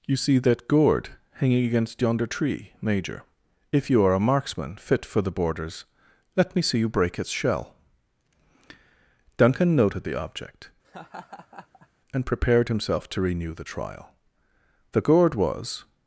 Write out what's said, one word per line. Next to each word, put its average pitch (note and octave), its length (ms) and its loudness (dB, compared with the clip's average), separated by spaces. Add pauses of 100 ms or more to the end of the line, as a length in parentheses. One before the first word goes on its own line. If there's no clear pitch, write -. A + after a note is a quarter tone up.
"You C#3 80 0
see C3 240 2
that B2 280 2
gourd C3+ 440 2 (220)
hanging B2+ 320 0
against A2+ 360 -2
yonder A#2 240 0
tree, - 560 -6
major; G2 420 -4 (480)
if C#3+ 160 0
you A#2+ 140 6
are F#2 140 4
a G2 100 0
marksman A2+ 520 -2
fit - 280 -2
for - 160 0
the F#2+ 100 -4
borders, E2 540 -4 (500)
let - 200 0
me F3 80 2
see - 160 0
you A2 100 0
break F2+ 300 0
its F#2 100 -6
shell!" - 480 -4 (1600)
Duncan D#3+ 400 4
noted G2+ 300 2
the C2+ 120 -6
object, - 540 -12 (1400)
and C3 120 -4
prepared A#2+ 420 2
himself G2+ 420 -2
to G2 120 -4
renew E2+ 340 -2
the D2+ 80 -14
trial. - 520 -12 (760)
The A2 100 0
gourd E3 320 4
was - 520 -4 (200)